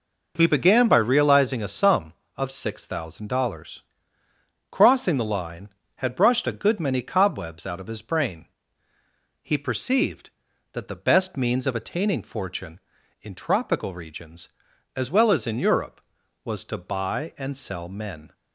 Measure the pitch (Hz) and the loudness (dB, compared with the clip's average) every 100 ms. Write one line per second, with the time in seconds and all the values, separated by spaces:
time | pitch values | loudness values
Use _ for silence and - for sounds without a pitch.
0 | _ _ _ - 165 143 165 226 233 135 | _ _ _ 2 2 4 4 4 6 4
1 | 110 139 147 143 127 123 104 - 202 135 | 6 4 6 4 4 -2 -4 2 4 2
2 | 80 _ _ - 135 - 110 - - 90 | -2 _ _ -6 -6 -2 -4 -6 -8 -8
3 | 82 - 107 127 123 82 76 - _ _ | -8 -10 -4 -2 -2 -4 -14 -18 _ _
4 | _ _ _ _ _ _ _ - 220 262 | _ _ _ _ _ _ _ 6 6 6
5 | - 139 110 101 85 85 101 _ _ _ | 0 0 0 -2 -4 -10 -14 _ _ _
6 | 127 117 208 240 - 104 202 196 151 131 | -6 2 2 4 -2 0 -2 0 0 -2
7 | 120 185 202 127 85 80 98 87 95 110 | 0 2 2 0 -8 -8 -8 -6 -6 -10
8 | - 160 127 82 - _ _ _ _ _ | -4 -2 -2 -6 -18 _ _ _ _ _
9 | _ _ _ _ - 143 - 113 - 262 | _ _ _ _ -4 -4 -2 -4 0 0
10 | 123 - - _ _ _ _ 127 - 92 | 0 -4 -18 _ _ _ _ -10 -8 -4
11 | - 160 185 139 120 127 127 113 - 175 | 2 2 2 -2 0 0 0 -2 -4 -2
12 | 208 147 - 110 92 - 85 82 _ _ | 0 -2 -4 -6 -6 -6 -10 -14 _ _
13 | _ _ 107 92 - 202 240 180 101 87 | _ _ -14 -12 -2 -2 0 -4 -4 -8
14 | 82 - 80 85 - _ _ _ _ - | -10 -12 -14 -16 -18 _ _ _ _ -8
15 | 123 180 226 156 117 110 185 135 78 _ | 0 2 4 2 0 -2 2 0 -2 _
16 | _ _ _ _ - 107 - 104 87 95 | _ _ _ _ -6 -6 -6 -8 -6 -4
17 | 95 113 160 - 139 135 - 90 87 98 | -2 -4 -6 -8 -8 -6 -6 -8 -8 -8
18 | 107 78 78 _ _ | -8 -8 -14 _ _